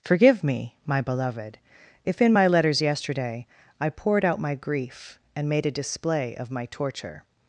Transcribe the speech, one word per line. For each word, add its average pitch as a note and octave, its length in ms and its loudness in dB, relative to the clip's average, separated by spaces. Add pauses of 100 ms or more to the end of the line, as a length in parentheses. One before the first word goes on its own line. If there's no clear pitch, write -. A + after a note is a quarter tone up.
Forgive G3+ 400 6
me, A#2+ 300 -2 (120)
my C#3 160 0
beloved, B2 580 -4 (460)
if F#3 160 -2
in A#3 120 6
my G3 160 6
letters D#3+ 320 4
yesterday C3 680 -4 (340)
I D3+ 100 0
poured G#3 340 0
out F3+ 160 0
my D3 140 -2
grief C3+ 640 -8 (180)
and D3 120 -2
made D3+ 180 0
a D3+ 40 2
display C#3 640 -4
of A#2+ 140 -10
my B2 200 -6
torture. B2 540 -8 (240)